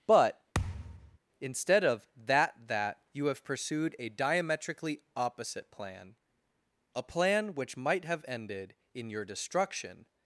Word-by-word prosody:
But, - - +8 1.0
instead 135 +10 +4
of 115 -4 +2
that 115 -1 +3
that, 105 -3 -1
you 145 +1 -2
have 135 -2 -1
pursued 155 +4 -2
a 120 -2 -6
diametrically 155 +4 0
opposite 120 0 -4
plan: 95 0 -13 0.8
a - - -2
plan 200 +3 +2
which 130 -2 -5
might 150 +7 +1
have 170 -1 -2
ended 105 -6 -8 0.2
in 120 -2 -9
your 105 -1 -5
destruction! - - -3
135 Hz, 125 wpm, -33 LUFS, 110-160 Hz, 1.0 s, But